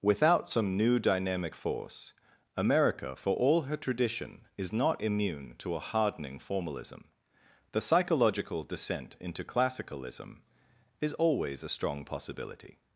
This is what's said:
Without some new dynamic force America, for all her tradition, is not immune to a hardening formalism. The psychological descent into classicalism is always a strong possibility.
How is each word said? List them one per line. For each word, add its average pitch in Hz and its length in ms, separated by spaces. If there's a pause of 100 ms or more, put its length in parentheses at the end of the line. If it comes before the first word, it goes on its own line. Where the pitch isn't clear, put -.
Without 151 460
some 101 260
new 117 220
dynamic 92 580
force - 600 (420)
America, 110 600
for 95 200
all 147 280
her 143 140
tradition, 117 640 (140)
is 90 160
not 127 300
immune 92 560
to 87 180
a 78 40
hardening 78 580
formalism. 71 680 (680)
The 107 100
psychological 117 840
descent 80 560
into 90 240
classicalism 65 1000 (580)
is 151 140
always 82 480
a 78 60
strong 73 360
possibility. 65 720 (200)